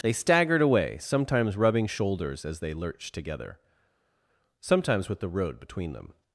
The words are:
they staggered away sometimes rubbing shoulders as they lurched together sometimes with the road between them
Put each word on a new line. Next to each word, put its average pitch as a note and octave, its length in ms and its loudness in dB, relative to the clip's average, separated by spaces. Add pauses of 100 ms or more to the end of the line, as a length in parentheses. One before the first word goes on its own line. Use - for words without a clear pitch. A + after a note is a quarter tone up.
they A2+ 120 2
staggered E3 480 4
away F#2+ 360 4
sometimes A#2+ 600 0
rubbing A2 300 4
shoulders F2+ 560 -2
as D#2+ 180 -6
they D#2 140 -4
lurched E2 400 -8
together D2+ 460 -10 (1000)
sometimes C3 500 2
with G2 120 -4
the F#2+ 80 -4
road E2+ 300 -2
between E2+ 340 -8
them G1+ 220 -14 (200)